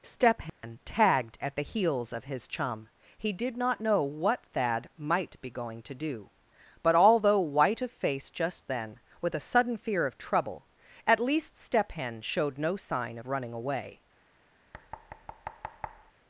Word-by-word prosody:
Step 235 -3 +4
Hen 115 -8 -14
tagged 130 - +3
at 140 0 -5
the 145 - -1
heels 145 - -1
of 115 -1 -6
his 135 -4 -5
chum. 110 -4 -5 0.3
He 215 0 -2
did 235 +6 -4
not 245 0 0
know 215 -5 +2
what 155 - -1
Thad 120 -3 -2
might 165 +3 -2
be 130 - -9
going 115 -1 -8
to 140 - -9
do; 135 -7 -7 0.5
but 165 0 +4
although 205 +2 +7
white 155 - +3
of 250 -2 -3
face 135 - -2
just 170 +1 -3
then, 110 -4 -5 0.2
with 175 -1 -2
a - - -1
sudden 245 +7 +4
fear 215 -1 -1
of - - -10
trouble, - - -2 0.4
at 225 0 +6
least 285 +6 +1
Step 215 -4 +2
Hen 120 -8 -7
showed 140 +5 -1
no 160 +5 -1
sign 120 - -3
of 115 +2 -13
running 130 -3 -4
away. 125 +4 -6
150 Hz, 160 wpm, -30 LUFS, -, 0.5 s, although